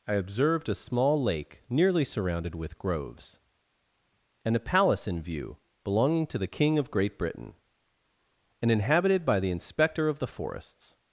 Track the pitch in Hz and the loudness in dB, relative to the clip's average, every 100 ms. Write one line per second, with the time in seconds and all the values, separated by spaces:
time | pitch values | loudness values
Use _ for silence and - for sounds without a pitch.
0 | - 104 95 101 147 165 - 101 - 120 | 0 -2 0 0 2 2 -2 -6 -2 0
1 | 135 151 120 80 71 - _ 123 190 175 | 2 2 2 0 -4 -16 _ 2 4 4
2 | 139 - 92 85 82 82 80 - 95 80 | 0 0 0 0 -4 -6 -8 -4 -2 -2
3 | 65 58 - - _ _ _ _ _ _ | -4 -10 -16 -16 _ _ _ _ _ _
4 | _ _ _ _ - 113 - 185 196 101 | _ _ _ _ -2 -2 2 2 4 2
5 | - 85 80 78 58 - _ _ - 101 | -2 -4 -4 -6 -8 -14 _ _ -2 0
6 | 135 165 156 110 95 - 151 156 131 101 | 2 0 -2 -4 -6 0 2 2 0 0
7 | 98 - 85 - 57 - _ _ _ _ | 0 -2 -6 -6 -14 -18 _ _ _ _
8 | _ _ _ _ _ _ 117 110 104 160 | _ _ _ _ _ _ 2 2 4 2
9 | 190 190 156 101 95 87 - - 156 - | 4 2 2 2 2 -2 -4 0 0 2
10 | 156 143 123 - - - - - - _ | -2 -2 -6 -6 -8 -8 -14 -20 -20 _
11 | _ | _